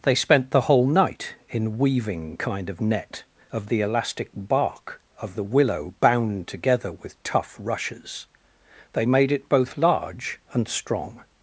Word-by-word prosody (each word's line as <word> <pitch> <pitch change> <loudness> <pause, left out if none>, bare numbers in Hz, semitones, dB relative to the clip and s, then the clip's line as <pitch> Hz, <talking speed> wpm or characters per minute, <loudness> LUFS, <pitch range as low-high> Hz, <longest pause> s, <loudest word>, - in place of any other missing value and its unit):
They 135 -3 +4
spent 130 -1 +5
the 135 - +5
whole 130 -2 +5
night 180 +7 +2
in 110 -2 -3
weaving 110 - -1
kind 100 0 -4
of 85 - -13
net 110 -4 -2 0.3
of 110 -2 -6
the 110 0 0
elastic 115 +3 -2
bark 100 -1 -2 0.2
of 90 - -9
the 105 - -3
willow 130 +4 +1
bound 110 -7 +3
together 125 -2 0
with - - -15
tough - - -2
rushes; - - -6 0.7
they 115 - 0
made 135 +3 +4
it 140 0 -3
both 130 -3 +2
large 170 +4 0
and - - -1
strong. - - -4
120 Hz, 150 wpm, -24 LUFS, 105-135 Hz, 0.7 s, spent